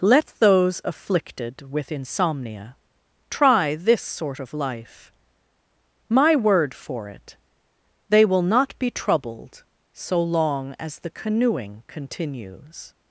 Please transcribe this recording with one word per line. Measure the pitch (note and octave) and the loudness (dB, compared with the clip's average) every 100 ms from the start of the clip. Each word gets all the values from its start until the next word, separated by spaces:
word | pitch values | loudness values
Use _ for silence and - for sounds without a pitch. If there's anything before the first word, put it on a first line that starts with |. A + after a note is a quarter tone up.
Let | F#3+ C4+ - _ | 6 4 2 _
those | G#3+ F#3+ F3+ F3+ | 4 6 2 -2
afflicted | - - - F3+ - - A#2+ B2+ C3+ | -8 -10 -2 -2 -2 -8 -8 -10 -6
with | C#3+ C#3 | -6 -4
insomnia | C#3+ C3 - F3 D3 A#2+ G#2 A2 - _ _ _ _ _ | -8 -6 -2 0 -2 -8 -10 -14 -18 _ _ _ _ _
try | - C#4 A3+ D#3 | 2 4 4 2
this | D3+ F#3 A#3+ | 0 2 2
sort | - - D3+ C3 | 0 -8 -8 -6
of | C3 | -8
life. | D3+ C#3 A#2 A2+ - - _ _ _ _ _ _ _ _ _ _ | -4 -4 -4 -12 -20 -20 _ _ _ _ _ _ _ _ _ _
My | A#3 D4+ | 4 4
word | D4+ G#3+ F#3+ C#3+ | 4 4 2 2
for | - - B2 G#2 | -6 -10 -10 -10
it, | - - - _ _ _ _ _ _ _ | -14 -20 -20 _ _ _ _ _ _ _
they | G#3+ | 4
will | G#3+ F#3 | 6 4
not | F3 A3+ C4+ - | 2 2 0 -4
be | B3 | -6
troubled | - - D#3+ B2 A#2 B2 - _ _ _ | -4 0 0 -2 -12 -16 -20 _ _ _
so | - - F3 | -18 -2 -2
long | E3+ E3 D#3+ C#3 C3+ - | 0 0 0 -2 -6 -10
as | D#3 - | -12 -10
the | E3 | -12
canoeing | - A3 G#3+ B3 D#3+ G2+ G#2 | -8 -4 0 0 -2 -6 -14
continues. | - - C3+ - D#3 C3+ G2 F#2+ D3 - - _ _ | -14 -12 -12 -6 -6 -6 -10 -14 -18 -20 -20 _ _